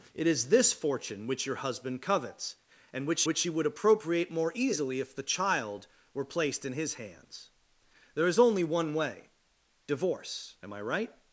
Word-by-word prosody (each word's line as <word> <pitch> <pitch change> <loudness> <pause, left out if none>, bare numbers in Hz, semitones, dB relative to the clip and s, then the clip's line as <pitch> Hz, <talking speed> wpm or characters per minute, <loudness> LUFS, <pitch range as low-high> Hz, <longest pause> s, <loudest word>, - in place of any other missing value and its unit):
It 160 - -1
is 140 -7 +3
this 240 -1 +8
fortune 120 - -4
which 130 -1 -2
your 135 - -4
husband 130 0 -5
covets 195 +5 -2 0.4
and 130 +2 -5
which 165 0 +3
which 160 0 +2
he 175 - +1
would 160 -1 -1
appropriate 170 -1 +2
more 165 0 -1
easily 150 - 0
if 135 0 -6
the 135 - -7
child 110 - 0 0.3
were 140 0 -4
placed 140 -2 -2
in 135 - -5
his 155 +1 -3
hands. 110 -4 -15 0.6
There 160 +3 +2
is 180 +5 +2
only 230 -7 +7
one 165 -1 -1
way: 155 -2 -3 0.6
divorce. - - -4
Am 105 - -13
I 105 - -11
right?" 215 - -3
155 Hz, 175 wpm, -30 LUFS, 130-170 Hz, 0.6 s, this